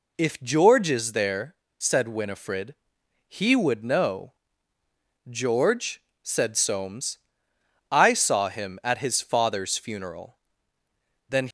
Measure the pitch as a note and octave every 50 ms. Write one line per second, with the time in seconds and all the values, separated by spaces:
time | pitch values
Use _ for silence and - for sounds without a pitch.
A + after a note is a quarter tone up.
0 | _ _ _ - E3 D3+ - - B2+ A#2+ C#3 D#3 E3+ G#3+ B3 C4+ G3 D#3+ C3+ A#2
1 | A2+ A2+ G#2+ A2+ G#2 G2 G2 G2 A#2 D#3 _ _ _ _ _ _ - - - C3+
2 | A#2+ A2+ A2 A2 G#2 G2+ G2 - - - G2 F#2+ G2+ A#2+ C#3+ _ _ _ _ _
3 | _ _ _ _ _ _ - - F#3 A#3 C4 C4 G3 C#3+ A#2 G#2+ A2 A#2+ C3+ F3+
4 | F3 A2+ F#2+ F#2+ - C3 _ _ _ _ _ _ _ _ _ _ _ _ _ _
5 | _ _ _ _ _ B2 A#2+ A2+ B2+ B2 A#2 B2 C#3+ G3 A#3+ A#3+ - - - _
6 | _ _ _ _ _ - - - B2 A2 G#2+ - - - G#2 G2 F#2+ F#2+ G2 B2
7 | - - - _ _ _ _ _ _ _ _ _ _ _ _ _ _ _ C3+ D3
8 | F3+ A3+ B3 A#3+ - - C3+ G2+ G2+ F#2+ F2+ A2 G2+ F#2+ F#2 G2 - A#2+ B2 -
9 | C#3+ B2+ A2+ - - - - A#2 A#2 A2+ G#2 G2 F#2 - - - - - G#2+ G2+
10 | F#2+ F2+ E2 E2+ F2+ - _ _ _ _ _ _ _ _ _ _ _ _ _ _
11 | _ _ _ _ _ _ C3 C3+ C3 A#2+